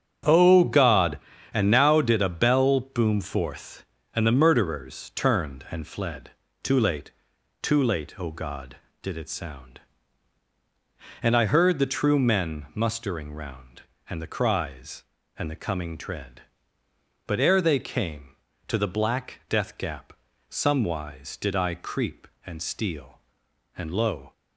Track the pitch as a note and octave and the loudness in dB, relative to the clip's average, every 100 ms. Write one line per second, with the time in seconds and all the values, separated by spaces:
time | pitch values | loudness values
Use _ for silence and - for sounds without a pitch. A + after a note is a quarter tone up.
0 | _ _ D#3 E3 F3+ F#3 C#3 C#3+ B2+ G#2 | _ _ 4 6 8 8 6 6 6 6
1 | E2+ D2+ - - - A2 G2+ A#2+ D3 D#3 | 4 -2 -14 -20 -6 0 4 4 4 4
2 | A#2+ A2 F#2+ E2+ A#2+ C3 C3+ C3+ B2+ - | 2 2 2 2 2 4 4 2 -2 0
3 | A2 G#2 - G2+ D#2+ C#2 - - _ _ | 2 2 0 -2 -2 -6 -16 -20 _ _
4 | _ - A2 B2+ D#3+ C3+ E2+ D2 B1+ - | _ 0 2 4 4 4 0 -4 -10 -16
5 | - - C3+ G#2+ D2+ C#2 - E2 D#2 - | -12 -2 0 0 -2 -10 -8 -8 -8 -6
6 | F#2 D2 - _ _ _ - C3+ G#2 D2+ | -6 -8 -16 _ _ _ 0 2 4 0
7 | - _ _ _ _ _ - D3 B2+ F2 | -10 _ _ _ _ _ 0 2 2 0
8 | D2 - F2 D#2 D#2 C#2+ C2 - _ _ | -4 -8 -8 -6 -8 -8 -12 -18 _ _
9 | G2 E2 D2+ - E2+ C#2 B1+ B1+ _ _ | -8 -8 -8 -10 -10 -12 -16 -20 _ _
10 | _ _ _ _ _ _ _ _ _ _ | _ _ _ _ _ _ _ _ _ _
11 | - - A#2 A#2+ G#2+ D3 F3+ D3+ C3+ - | -20 -4 2 2 4 4 4 2 -2 0
12 | D3 D3 B2 G#2 E2 D#2 D2 - A2+ - | 2 4 4 2 -2 -6 -8 -2 -2 -2
13 | G#2 E2+ D2 D2+ C#2+ C2 B1+ - - _ | -6 -6 -8 -10 -10 -12 -20 -20 -20 _
14 | - E2+ D#2+ - A#2+ F#2+ D2 C2 C2 - | -10 -8 -8 -2 0 0 -2 -10 -16 -18
15 | _ _ _ - D#2+ D#2 - F#2 E2+ D#2+ | _ _ _ -8 -8 -6 -6 -4 -6 -8
16 | - D#2+ C2+ - - _ _ _ _ _ | -8 -10 -10 -20 -20 _ _ _ _ _
17 | _ _ - G#2 C#3+ F#3+ E3 C#3 - - | _ _ -6 0 2 2 2 0 -2 -4
18 | F2+ D2 C2+ _ _ _ - A2 G2 G#2 | -4 -6 -16 _ _ _ -4 -2 0 0
19 | G#2+ B2+ - - _ A2 G2 - F2 D2 | 0 -2 -6 -20 _ -2 -2 -6 -8 -8
20 | - - _ _ _ - C#3+ D3 F#2+ D#2+ | -14 -20 _ _ _ -2 0 2 0 -2
21 | D2+ C#2+ C#2+ - G2+ F#2 F2+ E2+ - - | -6 -12 -16 -6 -4 -2 -2 -4 -6 -4
22 | A2 - - _ - D#2+ - - G2+ D2+ | -4 -6 -20 _ -12 -10 -10 -6 -6 -6
23 | C2+ - _ _ _ _ _ - D#2+ F#2 | -12 -20 _ _ _ _ _ -10 -6 -2
24 | A2+ D2 C#2 _ _ | -2 -4 -12 _ _